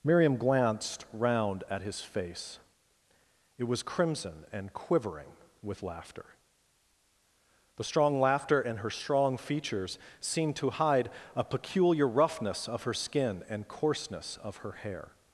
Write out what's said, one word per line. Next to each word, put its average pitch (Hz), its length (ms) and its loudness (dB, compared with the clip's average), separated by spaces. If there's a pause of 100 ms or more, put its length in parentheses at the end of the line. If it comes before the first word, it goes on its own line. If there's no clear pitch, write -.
Miriam 156 340 6
glanced 120 760 2
round 110 560 2
at 98 120 -2
his 98 200 -8
face. - 580 -6 (960)
It 123 80 -2
was 120 180 0
crimson 95 680 -2
and 98 220 -8
quivering 87 600 -2 (300)
with 101 200 -8
laughter. - 540 -12 (1400)
The 110 80 -6
strong 147 360 4
laughter 135 400 4
and 117 200 -2
her 107 100 -4
strong 139 480 2
features 110 600 -4 (220)
seemed 156 380 -2
to 135 120 0
hide 135 400 2 (260)
a 123 80 0
peculiar 165 640 2
roughness 117 600 0
of 117 160 -6
her 120 100 -2
skin 113 540 -2
and 107 200 -6
coarseness - 760 -4
of 104 160 -10
her 101 140 -10
hair. 95 400 -10 (220)